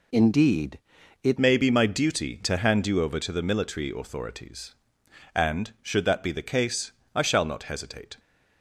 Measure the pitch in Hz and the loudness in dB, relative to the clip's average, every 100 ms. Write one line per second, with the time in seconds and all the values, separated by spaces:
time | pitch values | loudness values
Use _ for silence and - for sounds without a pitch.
0 | _ 117 113 135 156 82 73 - _ _ | _ 4 6 6 4 2 -2 -10 _ _
1 | - _ 131 131 131 127 131 120 113 95 | -20 _ -2 4 4 4 4 4 2 2
2 | 151 - 71 58 - 90 110 107 101 95 | -2 -2 -8 -6 -2 0 2 2 2 0
3 | 80 76 - 85 87 104 - - 71 64 | 0 -2 -4 -4 -2 -2 -4 -6 -6 -8
4 | 69 67 57 - - - - _ _ _ | -10 -10 -10 -12 -18 -16 -18 _ _ _
5 | _ - - - 80 82 110 _ - 104 | _ -20 -8 -2 -2 -2 -6 _ -2 0
6 | 92 92 - 76 - 131 120 - - _ | 2 0 -2 -6 -4 -2 -2 -4 -10 _
7 | _ - 151 107 80 73 - 73 - - | _ -4 0 0 0 -6 -8 -10 -10 -16
8 | - - _ _ _ _ | -18 -20 _ _ _ _